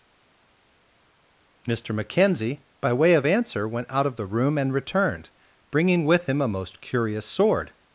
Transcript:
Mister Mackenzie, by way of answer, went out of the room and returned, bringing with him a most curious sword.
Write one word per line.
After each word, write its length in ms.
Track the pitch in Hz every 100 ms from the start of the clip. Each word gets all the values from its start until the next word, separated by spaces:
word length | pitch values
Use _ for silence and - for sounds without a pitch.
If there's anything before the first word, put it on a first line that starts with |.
| _ _ _ _ _ _ _ _ _ _ _ _ _ _ _ _ -
Mister 260 | 113 -
Mackenzie, 680 | 107 104 - 196 151 110 143 _ _
by 140 | 135
way 180 | 123 165
of 140 | 160 139
answer, 420 | 214 233 107 110
went 180 | 117 123
out 160 | 135 139
of 100 | 120
the 80 |
room 320 | 98 110 135 151
and 160 | 135
returned, 560 | 135 135 190 190 85 - _ _ _ _
bringing 360 | 147 180 175 151
with 200 | 175 175
him 140 | 139
a 80 | 127
most 320 | 95 95 -
curious 460 | - 123 113 107 -
sword. 460 | - 214 117 78 _ _